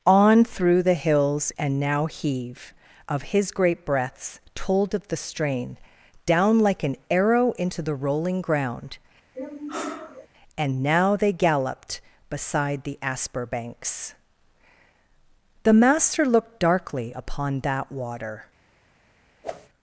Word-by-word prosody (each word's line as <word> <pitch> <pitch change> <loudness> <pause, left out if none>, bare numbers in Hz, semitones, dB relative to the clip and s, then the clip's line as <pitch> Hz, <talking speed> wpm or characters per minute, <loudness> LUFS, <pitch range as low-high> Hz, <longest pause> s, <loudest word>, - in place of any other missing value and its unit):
On 205 +5 +8
through 180 -6 +2
the 180 0 +4
hills, 145 -1 +1
and 140 -2 -1
now 145 +2 0
heave 130 -6 -7 0.3
of 145 -2 -3
his 200 +3 0
great 175 -4 0
breaths 135 -2 -4
told 195 +1 -1
of 205 -2 -4
the 165 - -3
strain, 135 - -4 0.5
down 195 +7 +4
like 200 -5 +2
an 135 -3 -2
arrow 235 +6 +4
into 180 -2 -4
the 155 -1 -3
rolling 150 +7 -2
ground, 140 -7 -3 1.6
and 135 -4 -2
now 175 +7 +3
they 205 0 +2
galloped 155 -8 -1 0.3
beside 145 -1 -3
the 140 -1 -9
Asper 130 -2 -4
banks. 120 -1 -7 1.5
The 220 - +6
master 275 +6 +6
looked 230 -1 +1
darkly 165 -9 0
upon 135 +2 -6
that 135 0 -3
water. 120 -4 -9
155 Hz, 115 wpm, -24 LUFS, 135-190 Hz, 1.6 s, On